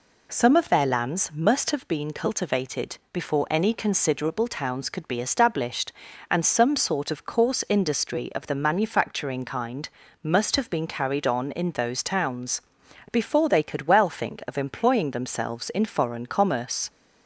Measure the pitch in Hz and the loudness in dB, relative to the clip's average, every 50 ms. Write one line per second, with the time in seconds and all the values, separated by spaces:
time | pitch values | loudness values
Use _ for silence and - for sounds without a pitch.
0 | _ _ _ _ _ - - - - 247 285 339 320 - - 156 143 135 127 120 | _ _ _ _ _ -10 -2 4 6 6 6 6 4 4 2 4 4 4 2 0
1 | 120 123 156 196 - - 151 151 165 196 254 - - - - 262 - _ 165 147 | 0 -2 -2 -4 -4 -4 -4 2 2 2 2 2 0 -4 -4 -4 -2 _ -4 -2
2 | 147 151 147 - - 226 220 - 185 143 135 127 131 - - 135 - - - - | -2 -6 -6 -4 -4 -2 -2 -2 -2 -2 -2 -2 -2 -4 -6 -6 -6 -6 -10 -18
3 | _ _ - 143 - - 156 147 - - - 160 170 214 226 - - 214 190 - | _ _ -6 -6 -2 0 0 0 0 2 0 2 2 2 0 0 0 0 0 2
4 | - 165 147 - 151 160 160 - 233 240 - - 143 127 127 131 139 - - 175 | 0 0 0 0 -2 -4 0 -2 -2 -2 -2 -4 -4 -4 -4 -4 -6 -6 -8 -8
5 | 160 - 127 120 123 - - - 233 240 226 147 123 117 110 - - - - - | -6 -6 -6 -4 -4 -4 2 4 4 4 4 0 -4 -4 -4 -6 -8 -8 -10 -18
6 | - - - - - _ 170 170 165 - - - 233 269 294 269 - - 160 139 | -20 -20 -20 -20 -4 _ 0 2 2 2 4 6 4 4 4 0 0 -2 -2 -2
7 | 147 - 160 - _ - - 233 233 247 262 - - - 202 202 185 151 143 - | -2 -4 -6 -8 _ -2 2 2 2 2 2 -4 -2 0 2 2 2 2 0 -2
8 | - - - 120 123 - - - - - 143 139 147 151 160 190 220 - - 202 | -4 -4 -4 -6 -6 -4 -6 -8 -4 -2 -2 0 0 0 2 0 -2 2 2 0
9 | - - - - - 139 131 127 127 - - 127 120 117 123 139 156 - _ - | 0 0 -4 -6 -6 -4 -4 -6 -6 -6 -6 -6 -6 -6 -8 -10 -10 -12 _ -20
10 | - - _ _ - 156 165 202 214 - - 277 240 - - 156 160 156 - - | -20 -20 _ _ -2 2 2 2 2 2 0 -2 -2 -2 -2 -4 -4 -4 -2 -2
11 | 139 131 139 147 - 131 120 123 127 143 - - 175 175 151 - 120 120 127 - | -2 0 0 0 0 0 0 0 -2 -4 -4 -2 -2 -2 0 -2 -2 -2 -4 -4
12 | - - 190 190 170 135 123 123 131 156 - - _ _ _ _ _ - - - | -4 -2 0 0 0 0 -2 -6 -6 -6 -6 -8 _ _ _ _ _ -20 -20 -20
13 | - - - 240 214 - - 294 320 285 202 160 151 - - 151 135 151 185 214 | -16 -2 -2 -2 0 4 2 2 4 4 4 2 2 0 -6 -4 4 6 6 6
14 | 208 165 - - 120 113 110 - - - - 143 139 139 - - - 247 269 226 | 6 4 0 -6 -6 -6 -6 -8 -10 -6 -4 -4 -4 -4 -4 2 2 4 4 4
15 | 165 139 127 120 127 - - - 113 117 117 117 - - - 196 220 - - - | 2 0 -2 -4 -4 -4 -4 -4 -4 -4 -4 -8 -8 -4 0 0 0 0 2 0
16 | 131 120 120 117 120 - - - 202 190 143 120 120 - - - - - _ _ | 0 0 -2 -8 -8 -4 2 2 2 4 2 -2 -2 -4 -6 -6 -6 -8 _ _
17 | _ _ _ _ _ | _ _ _ _ _